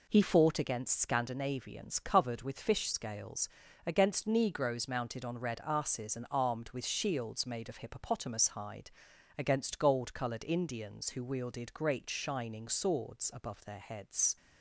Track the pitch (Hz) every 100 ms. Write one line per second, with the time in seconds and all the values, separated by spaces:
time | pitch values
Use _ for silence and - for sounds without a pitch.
0 | _ 208 190 175 160 - 135 123 131 -
1 | - 123 120 127 139 135 104 110 104 -
2 | - 196 127 117 131 - - 214 - -
3 | 110 104 101 - - - - - - 165
4 | 196 - 214 226 220 156 127 120 - 127
5 | 120 127 120 120 120 117 - 151 143 -
6 | 107 117 120 139 127 117 117 127 - -
7 | 208 151 113 113 123 117 117 - - -
8 | - - 131 113 - - 104 104 - -
9 | - - - - 135 135 - - 147 131
10 | 120 - 123 113 - 170 170 120 104 107
11 | - 131 123 131 123 120 120 - 156 123
12 | - - - 135 117 110 117 - 196 151
13 | 110 110 - 131 113 101 - 101 - 110
14 | 98 - - - - -